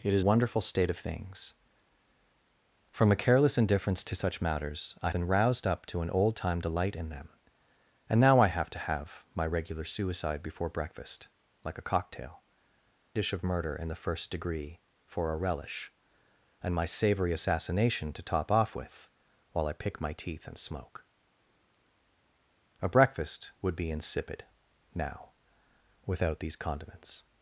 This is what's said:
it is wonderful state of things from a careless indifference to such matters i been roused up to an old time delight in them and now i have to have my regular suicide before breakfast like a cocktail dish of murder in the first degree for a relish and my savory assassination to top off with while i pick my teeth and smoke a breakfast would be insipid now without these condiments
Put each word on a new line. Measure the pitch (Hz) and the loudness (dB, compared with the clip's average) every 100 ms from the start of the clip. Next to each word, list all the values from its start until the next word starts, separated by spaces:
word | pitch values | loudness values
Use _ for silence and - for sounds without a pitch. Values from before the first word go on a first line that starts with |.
it | 101 | 4
is | 98 | 4
wonderful | 95 113 120 110 | 6 4 4 0
state | - - 90 | 0 0 0
of | 85 | 0
things | 85 82 92 98 - - _ _ _ _ _ _ _ _ _ _ _ _ _ | -6 -8 -10 -10 -12 -12 _ _ _ _ _ _ _ _ _ _ _ _ _
from | - 107 | 4 4
a | 101 | 6
careless | - 127 147 123 | 6 6 6 4
indifference | 107 101 - 92 | 4 2 2 -2
to | - | -4
such | 95 92 - | -2 -2 0
matters | 85 76 73 76 - - | -2 0 -4 -6 -8 -4
i | 87 | -2
been | 87 87 | 0 2
roused | 95 117 123 98 | 4 4 2 0
up | 85 - | -2 -4
to | 87 | -4
an | 82 | 0
old | 95 107 113 | 4 2 2
time | 92 85 | -2 0
delight | 82 82 95 | 0 0 -2
in | 95 80 | -2 -8
them | 69 60 _ _ _ _ _ _ _ _ | -8 -14 _ _ _ _ _ _ _ _
and | 113 | 6
now | 135 131 | 8 8
i | 101 | 6
have | 87 78 | 4 -4
to | 90 | -6
have | - 76 73 - _ | -4 -4 -4 -16 _
my | - | -4
regular | 80 82 80 80 | 0 -2 -2 -8
suicide | 80 - 95 90 78 73 | -6 -4 -2 -2 -2 -4
before | 76 - 85 | -8 -6 -6
breakfast | - 76 - 60 - - _ _ _ | -4 -6 -8 -10 -10 -12 _ _ _
like | 80 - | -10 -10
a | - | -2
cocktail | 92 - - 65 - _ _ _ _ _ _ _ | -2 -2 -12 -12 -16 _ _ _ _ _ _ _
dish | 110 101 | -4 -4
of | 92 | -2
murder | 92 87 80 | 0 0 -2
in | 73 80 | -4 -6
the | |
first | 80 - 82 - | -4 -4 -4 -4
degree | 87 87 80 73 82 _ _ | -6 -4 -4 -6 -12 _ _
for | _ - 82 | _ -4 -2
a | 80 | 0
relish | 92 78 71 - - _ _ _ _ _ _ _ | 0 -2 -6 -12 -12 _ _ _ _ _ _ _
and | 95 | -2
my | 85 82 | 0 2
savory | - 107 98 90 | 2 2 2 0
assassination | 80 - 80 - 90 117 - 78 | 0 0 0 0 2 2 0 -6
to | - | -8
top | - 82 80 | -2 -2 2
off | 110 107 | 2 2
with | - 67 - - _ _ _ _ | -4 -12 -18 -20 _ _ _ _
while | 85 76 | -2 -2
i | |
pick | 76 101 - | -2 -6 -4
my | 78 | -6
teeth | 78 - 78 - | -6 -8 -10 -10
and | - | -10
smoke | - 71 62 - _ _ _ _ _ _ _ _ _ _ _ _ _ _ _ _ _ _ | -8 -8 -12 -20 _ _ _ _ _ _ _ _ _ _ _ _ _ _ _ _ _ _
a | 95 | 2
breakfast | 123 131 - 78 - - _ | 6 6 4 -6 -6 -14 _
would | 95 85 | -4 -2
be | 82 | -4
insipid | 78 - - - - - _ _ _ _ 87 | -4 -2 -4 -4 -12 -14 _ _ _ _ -6
now | 73 - - _ _ _ _ _ _ _ - | -6 -6 -18 _ _ _ _ _ _ _ -6
without | 87 87 76 | 0 0 0
these | 80 - | -6 -4
condiments | 82 73 - - - - _ _ | -4 -6 -8 -16 -10 -10 _ _